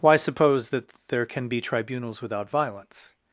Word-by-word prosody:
Why 155 0 +10
suppose 145 -5 +4
that 130 -3 -2 0.2
there 120 -1 +1
can 125 0 -6
be 120 -1 0
tribunals 115 -1 -4
without 105 -4 -5
violence 130 -10 -3
120 Hz, 160 wpm, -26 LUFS, 115-140 Hz, 0.2 s, Why